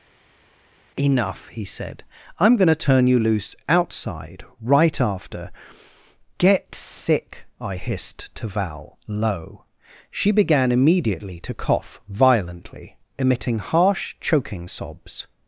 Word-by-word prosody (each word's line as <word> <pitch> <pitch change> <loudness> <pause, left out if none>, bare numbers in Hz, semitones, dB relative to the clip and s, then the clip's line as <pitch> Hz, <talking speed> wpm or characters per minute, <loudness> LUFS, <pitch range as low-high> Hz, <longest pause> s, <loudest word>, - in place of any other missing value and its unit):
"Enough," 130 -8 -1
he 110 -3 -9
said. 95 - -4 0.4
"I'm 220 +7 +5
going 190 -4 +4
to 160 - +5
turn 130 -4 +3
you 125 -1 +4
loose 110 -2 0
outside, 175 +3 -1 0.2
right 140 +6 +3
after" 100 -7 -4 0.9
"Get 190 +1 +3
sick!" - - +2
I 95 -3 -6
hissed 90 - -3
to - - -7
Val, 95 -7 -7
low. 105 -5 -4 0.5
She 205 - +2
began 155 -12 +3
immediately 120 - +1
to - - -7
cough - - -3
violently, 100 -6 0 0.2
emitting 125 -3 0
harsh, 180 - +1
choking 105 - -1
sobs. - - -5
125 Hz, 110 wpm, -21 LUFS, 100-160 Hz, 0.9 s, I'm